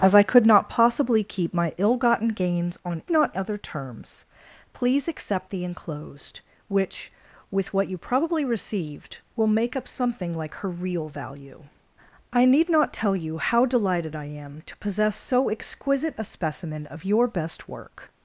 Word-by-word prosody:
As 190 Hz, +1 st, +7 dB
I 205 Hz, -, +11 dB
could 225 Hz, +3 st, +6 dB
not 210 Hz, -3 st, +7 dB
possibly 235 Hz, -1 st, +3 dB
keep 185 Hz, -4 st, -3 dB
my 170 Hz, -2 st, 0 dB
ill 210 Hz, +6 st, +3 dB
gotten 235 Hz, -2 st, +2 dB
gains 175 Hz, -4 st, -1 dB
on 170 Hz, -2 st, -5 dB
not 315 Hz, -3 st, +3 dB
other 195 Hz, +3 st, -2 dB
terms, 135 Hz, -, -9 dB, 0.5 s
please 260 Hz, +4 st, +1 dB
accept 190 Hz, -, -3 dB
the 185 Hz, -3 st, -4 dB
enclosed, 155 Hz, -5 st, -8 dB, 0.3 s
which 195 Hz, -1 st, -2 dB, 0.4 s
with 195 Hz, -1 st, -1 dB
what 195 Hz, 0 st, +1 dB
you 185 Hz, -1 st, -6 dB
probably 310 Hz, -, 0 dB
received 205 Hz, -, -4 dB, 0.2 s
will 220 Hz, -1 st, +2 dB
make 225 Hz, +4 st, +1 dB
up 265 Hz, -, -4 dB
something 240 Hz, -9 st, -2 dB
like 160 Hz, -2 st, -6 dB
her 195 Hz, -, -5 dB
real 175 Hz, -2 st, -4 dB
value. 140 Hz, 0 st, -11 dB, 0.7 s
I 245 Hz, 0 st, +5 dB
need 285 Hz, +6 st, +5 dB
not 315 Hz, -3 st, +3 dB
tell 205 Hz, -3 st, 0 dB
you 160 Hz, -3 st, -4 dB
how 235 Hz, +10 st, +3 dB
delighted 185 Hz, -, 0 dB
I 150 Hz, -1 st, -6 dB
am 145 Hz, +1 st, -10 dB
to -, -, -11 dB
possess 210 Hz, +1 st, 0 dB
so 255 Hz, +4 st, +1 dB
exquisite 275 Hz, +7 st, -2 dB
a 220 Hz, -, -3 dB
specimen 155 Hz, -4 st, -5 dB
of 160 Hz, +5 st, -12 dB
your 220 Hz, +5 st, +4 dB
best 165 Hz, -8 st, -5 dB
work." -, -, -13 dB
195 Hz, 170 wpm, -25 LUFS, 170-240 Hz, 0.7 s, I